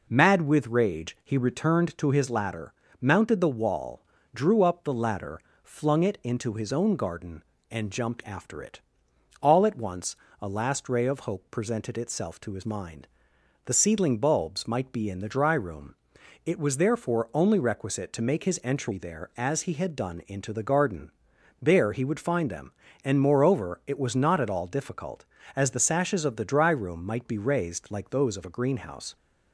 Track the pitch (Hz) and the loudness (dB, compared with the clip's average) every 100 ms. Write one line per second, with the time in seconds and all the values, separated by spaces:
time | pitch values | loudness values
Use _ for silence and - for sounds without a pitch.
0 | _ 117 175 196 147 151 110 120 110 80 | _ 4 6 6 4 2 2 0 2 -2
1 | 82 - - 135 123 - 156 165 170 - | -10 -14 -2 0 0 0 2 2 2 0
2 | 147 143 120 117 98 82 76 _ _ _ | 2 2 2 -2 -2 -6 -12 _ _ _
3 | 127 180 226 214 175 117 110 82 64 62 | 4 4 4 2 2 0 -2 -2 -6 -12
4 | _ _ _ 123 147 220 175 - - 120 | _ _ _ 0 4 6 4 2 -4 0
5 | 117 95 78 78 _ _ - - 151 151 | 0 -2 -6 -12 _ _ -20 -2 2 4
6 | 185 202 123 120 127 107 104 135 214 170 | 2 0 -4 -2 -2 -4 -4 0 0 0
7 | 98 85 85 78 _ _ _ 117 107 110 | -2 -6 -10 -14 _ _ _ -6 -4 -2
8 | 117 117 - 98 - 78 - - _ _ | -4 -4 -10 -12 -12 -12 -12 -18 _ _
9 | _ _ _ - 143 165 214 - 104 90 | _ _ _ -2 4 6 4 0 -8 -6
10 | - - _ _ 104 101 123 143 - 123 | -10 -12 _ _ -6 -2 -2 -4 -2 0
11 | 123 139 - 95 _ - 107 110 - 113 | 0 -2 -6 -8 _ -8 -4 -4 -4 -8
12 | 117 - 85 - - 95 107 104 87 76 | -8 -8 -8 -10 -10 -8 -6 -6 -8 -14
13 | 65 _ _ _ _ _ - - 202 214 | -20 _ _ _ _ _ -2 2 2 4
14 | 170 113 139 131 80 90 - 117 131 120 | 2 2 2 2 0 -6 -4 -4 -4 -4
15 | 107 92 107 131 147 160 90 78 69 - | -4 -4 -4 0 2 0 -4 -12 -16 -20
16 | _ _ - - - 170 147 135 196 240 | _ _ -20 -10 -6 -2 -2 2 2 2
17 | - 113 - 147 190 208 120 104 104 - | 0 0 0 2 4 4 2 -2 -6 -6
18 | 90 - 117 156 190 170 123 139 - 98 | -8 -4 -2 0 -2 -2 -2 -2 -2 -6
19 | 87 80 78 - 127 156 - 143 185 139 | -8 -10 -12 -4 -2 -2 -4 -4 -4 -4
20 | 95 85 - 101 107 107 101 139 143 87 | -6 -6 -10 -10 -8 -6 2 2 2 -2
21 | 73 _ _ _ _ _ 131 180 107 131 | -12 _ _ _ _ _ 4 4 4 0
22 | 131 156 - 175 147 80 67 _ - - | -4 -2 -2 0 -2 -4 -12 _ -20 -8
23 | 135 139 139 143 151 180 90 - - 139 | 0 4 6 8 6 4 -2 -8 -6 -4
24 | 127 127 147 180 107 92 87 139 - - | 0 2 2 2 0 -2 -2 -6 -6 -12
25 | 78 53 - _ - - 139 123 - 170 | -10 -12 -18 _ -8 0 0 2 0 0
26 | 180 190 151 113 98 143 165 147 92 85 | 0 0 -2 -4 0 4 4 2 -2 -6
27 | 92 120 - 110 107 139 85 85 - 104 | -4 -6 -4 -4 0 0 -2 -8 -8 -10
28 | - 131 135 98 - - 123 127 85 69 | -4 0 0 -2 -10 -4 -2 -2 -6 -12
29 | - - _ _ _ | -14 -16 _ _ _